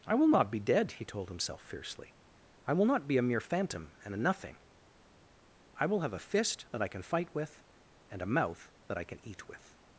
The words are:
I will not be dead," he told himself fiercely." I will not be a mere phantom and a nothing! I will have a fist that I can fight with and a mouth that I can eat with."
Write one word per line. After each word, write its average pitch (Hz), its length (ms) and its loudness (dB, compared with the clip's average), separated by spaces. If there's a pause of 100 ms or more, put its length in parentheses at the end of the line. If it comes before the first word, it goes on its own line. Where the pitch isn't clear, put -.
I 214 80 4
will 311 120 8
not 165 240 6
be 110 80 -2
dead," 120 340 2
he - 120 -10
told 95 240 -6
himself 87 320 -6
fiercely." - 540 -12 (520)
I 131 40 -2
will 185 140 4
not 233 200 2
be 139 120 2
a 123 100 4
mere 117 140 2
phantom 127 540 -4 (100)
and 104 80 -8
a 98 40 -4
nothing! 120 380 -2 (1200)
I 151 140 0
will 202 120 0
have 127 140 -2
a 90 60 -6
fist - 520 -4
that - 100 -4
I - 60 0
can 95 140 -8
fight 170 340 -2
with 151 300 -6 (480)
and 95 100 -10
a 90 60 -4
mouth 107 460 -2 (160)
that 87 100 -2
I 85 80 -6
can - 200 -14
eat 104 220 -14
with." - 320 -20 (200)